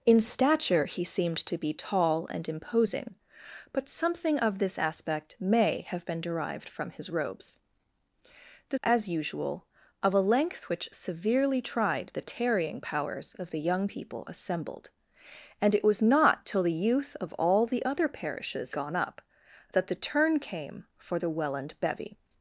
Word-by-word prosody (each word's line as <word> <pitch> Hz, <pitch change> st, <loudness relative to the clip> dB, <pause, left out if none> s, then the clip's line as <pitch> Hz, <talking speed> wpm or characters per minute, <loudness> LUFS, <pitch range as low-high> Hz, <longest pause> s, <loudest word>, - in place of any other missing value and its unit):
In 230 Hz, -1 st, +9 dB
stature 245 Hz, -, +5 dB
he 175 Hz, -, -4 dB
seemed 175 Hz, -2 st, 0 dB
to 170 Hz, -, -2 dB
be 155 Hz, -1 st, -3 dB
tall 165 Hz, -3 st, +1 dB
and 160 Hz, -, -6 dB
imposing, 205 Hz, +8 st, 0 dB, 0.6 s
but 270 Hz, 0 st, -3 dB
something 330 Hz, -1 st, +1 dB
of 220 Hz, -5 st, +1 dB
this 195 Hz, -1 st, 0 dB
aspect 155 Hz, -1 st, 0 dB
may 215 Hz, +3 st, +3 dB
have 175 Hz, -3 st, -6 dB
been 165 Hz, -1 st, -4 dB
derived 165 Hz, -2 st, -4 dB
from -, -, -7 dB
his -, -, -7 dB
robes. -, -, -2 dB, 1.1 s
The 270 Hz, -, -2 dB
as 230 Hz, -4 st, +3 dB
usual, 155 Hz, -, -3 dB, 0.4 s
of 195 Hz, 0 st, +4 dB
a 200 Hz, -, +6 dB
length 260 Hz, -, +1 dB
which 175 Hz, 0 st, -4 dB
severely 250 Hz, +9 st, +1 dB
tried -, -, -1 dB
the -, -, -5 dB
tarrying 225 Hz, -10 st, -1 dB
powers 150 Hz, -1 st, -3 dB
of 180 Hz, -2 st, -7 dB
the 160 Hz, -3 st, -5 dB
young 180 Hz, +5 st, 0 dB
people -, -, -9 dB
assembled; -, -, -3 dB, 0.7 s
and 205 Hz, 0 st, +5 dB
it 210 Hz, -, -4 dB
was 210 Hz, 0 st, +5 dB
not 280 Hz, +8 st, +6 dB
till 190 Hz, -4 st, +1 dB
the 170 Hz, -, +2 dB
youth 240 Hz, -, 0 dB
of 185 Hz, -, -6 dB
all 195 Hz, +8 st, +4 dB
the 245 Hz, +1 st, -2 dB
other 290 Hz, +4 st, +1 dB
parishes -, -, -5 dB
gone -, -, -4 dB
up -, -, -2 dB, 0.5 s
that -, -, +2 dB
the -, -, -2 dB
turn 310 Hz, +1 st, +3 dB
came 190 Hz, -, -9 dB
for 175 Hz, -, -4 dB
the 170 Hz, -1 st, -2 dB
Welland 150 Hz, -2 st, -4 dB
bevy. -, -, -4 dB
195 Hz, 160 wpm, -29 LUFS, 165-240 Hz, 1.1 s, In